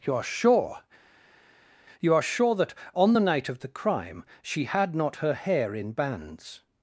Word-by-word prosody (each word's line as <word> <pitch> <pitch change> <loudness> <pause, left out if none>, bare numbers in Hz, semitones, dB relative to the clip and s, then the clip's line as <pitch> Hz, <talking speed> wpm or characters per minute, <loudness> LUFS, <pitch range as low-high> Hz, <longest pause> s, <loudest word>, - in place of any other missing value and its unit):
"You - - -1
are - - -3
sure! 240 +1 +2 1.2
You 170 -1 +4
are 160 - +6
sure 240 +7 +2
that, 185 - -1 0.2
on 190 +6 +5
the 230 - +5
night 160 -10 +1
of 130 -1 -8
the 135 - -11
crime, - - -4 0.2
she 145 - -3
had 195 -3 0
not 155 -1 -3
her 150 -2 +1
hair 185 - -1
in 105 0 -8
bands?" 110 - -7
155 Hz, 175 wpm, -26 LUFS, 130-195 Hz, 1.2 s, are